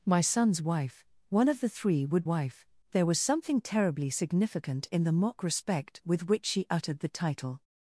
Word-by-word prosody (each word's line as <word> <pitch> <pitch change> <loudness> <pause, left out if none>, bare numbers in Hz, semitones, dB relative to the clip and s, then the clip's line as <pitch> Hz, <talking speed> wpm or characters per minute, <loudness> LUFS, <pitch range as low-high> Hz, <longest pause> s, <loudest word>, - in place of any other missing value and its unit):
"My 180 -3 +5
son's 200 -1 +3
wife" 155 -6 -3 0.2
one 215 +6 +5
of 295 -4 +1
the 245 - +1
three 170 -10 0
would 170 +2 +1
wife. 155 -6 -3 0.2
There 185 -4 +3
was 170 -2 +3
something 280 - +1
terribly 170 -10 0
significant 170 -3 -1
in 170 -1 +2
the 165 - +2
mock 195 +6 +1
respect 175 -2 -2
with 175 0 -1
which 215 +2 +2
she 190 -2 0
uttered 160 -3 -2
the 165 - -4
title. 140 -5 -5
170 Hz, 185 wpm, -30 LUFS, 155-205 Hz, 0.2 s, My